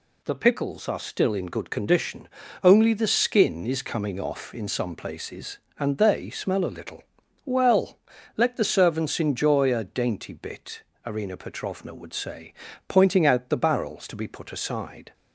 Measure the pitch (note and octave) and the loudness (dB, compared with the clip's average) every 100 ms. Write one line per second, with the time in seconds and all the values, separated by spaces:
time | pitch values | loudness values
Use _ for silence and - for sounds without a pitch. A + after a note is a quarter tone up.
0 | _ _ - C3+ A#3 B3 A#2 D#2+ - G2 | _ _ -8 2 2 2 -6 -6 -6 -6
1 | - - C3+ G#2 F#2 A2 F#2+ - G#2 F3 | -6 0 0 0 -4 -6 -4 -4 2 0
2 | - - - - - - F3+ G#3+ A3+ G#3+ | 0 -12 -18 -20 -18 2 6 8 6 2
3 | A3+ - - G#3+ D3 E2 G#2 C3 - A2+ | 0 0 2 4 4 2 -4 -4 -4 -4
4 | G#2 F#2 D2+ - - - G#2 - F#2 E2 | -2 -2 -4 -6 -10 -8 -6 -4 -4 -6
5 | - D#2+ - F#2 C3+ - _ - C#3+ C#3+ | -8 -8 -10 -10 -12 -14 _ -4 -2 4
6 | G#3+ A2 F#2 - - F#3+ D#3 E2+ - - | 2 2 -4 -6 -2 -2 -2 -6 -12 -14
7 | _ _ _ _ - B3+ B3+ G#3+ G#2 - | _ _ _ _ -4 2 4 4 0 -12
8 | _ - - - A#3+ - G#3+ - F3 D#3 | _ -20 -12 0 0 2 0 4 4 4
9 | D#3 - D#3 B2+ D3+ C#3+ C3+ A#2+ G2 - | -2 0 0 2 4 4 4 2 -2 0
10 | B2 G#2 - E2 E2 E2 - - _ _ | 0 0 -8 -10 -10 -10 -14 -16 _ _
11 | A#2+ G#2+ G2 F#2 - - G#2 F2+ F#2+ E2 | -8 -6 -6 -8 -10 -6 -8 -8 -12 -12
12 | F2 - - E2 E2 - - - _ F#3+ | -10 -8 -8 -10 -16 -18 -18 -20 _ 6
13 | F#3+ F#3+ D3+ B2+ - C3+ D#3+ B2+ D2 D2+ | 6 6 4 4 2 0 2 0 -2 -8
14 | - G#2 G#2+ - F#2+ - - A#2 E2+ D2+ | -12 -8 -8 -8 -12 -10 -6 -6 -6 -12
15 | D2+ _ _ | -20 _ _